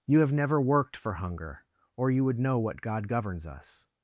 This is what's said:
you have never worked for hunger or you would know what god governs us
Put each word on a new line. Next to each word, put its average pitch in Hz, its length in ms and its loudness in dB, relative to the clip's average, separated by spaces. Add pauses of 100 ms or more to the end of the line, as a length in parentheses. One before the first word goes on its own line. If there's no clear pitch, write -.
you 151 120 6
have 143 140 4
never 147 260 2
worked 139 380 2
for 107 160 -6
hunger 80 520 -8 (300)
or 127 140 0
you 131 140 2
would 131 160 0
know 131 200 0
what 110 220 -4
god 107 280 -4
governs 101 380 -2
us - 420 -16 (160)